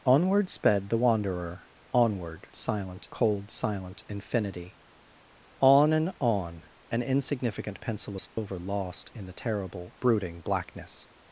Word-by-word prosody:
Onward 185 +9 +5
sped 100 -1 +3
the 115 - +2
Wanderer, 95 -7 0 0.3
onward 100 -9 +1
silent 95 -3 0
cold, 105 -3 0
silent 100 -1 0
infinity, 100 -3 -4 0.8
on 140 +3 +8
and 160 +4 +2
on, 95 - -1 0.2
an 115 +1 +1
insignificant 125 -5 -1
pencil 105 -3 -4
silver 100 -4 -4
lost 95 0 -4
in 105 -5 -10
the 90 - -11
terrible, 95 -5 -5
brooding 100 -9 +1
blackness. - - -4
105 Hz, 115 wpm, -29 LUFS, 95-120 Hz, 0.8 s, on